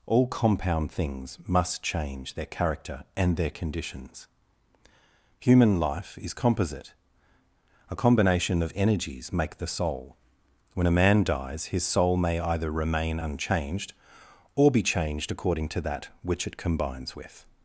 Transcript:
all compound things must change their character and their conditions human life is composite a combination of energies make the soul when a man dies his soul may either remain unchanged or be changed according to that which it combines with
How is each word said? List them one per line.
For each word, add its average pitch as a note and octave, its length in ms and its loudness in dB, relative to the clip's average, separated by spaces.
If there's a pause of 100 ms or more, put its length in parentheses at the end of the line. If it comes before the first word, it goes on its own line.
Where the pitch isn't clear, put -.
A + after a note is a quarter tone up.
all B2 200 4
compound F2+ 640 0
things C2+ 540 -6
must F2+ 380 0
change C#2 500 -6
their D#2+ 140 -8
character D2 560 -4 (120)
and F2+ 220 0
their D#2 140 -2
conditions - 760 -10 (1120)
human B2 400 6
life D#2 380 -4
is - 160 -10
composite F2+ 600 -2 (960)
a F#2 60 -6
combination F#2+ 680 4
of D#2 120 -4
energies F2+ 560 0
make E2 260 -2
the E2+ 100 -6
soul C2+ 500 -6 (560)
when F2+ 140 2
a F2 100 6
man G2 260 6
dies C#2+ 420 -2
his F2+ 200 -4
soul F2+ 320 2
may E2+ 220 0
either E2+ 320 -2
remain D#2+ 480 -2
unchanged D#2+ 760 -4 (600)
or C#3+ 160 6
be A#2+ 140 2
changed D2+ 480 -2
according D#2 380 -2
to - 120 -4
that D2 280 -6 (120)
which E2+ 260 -2
it - 120 -10
combines C#2 580 -4
with - 300 -16 (180)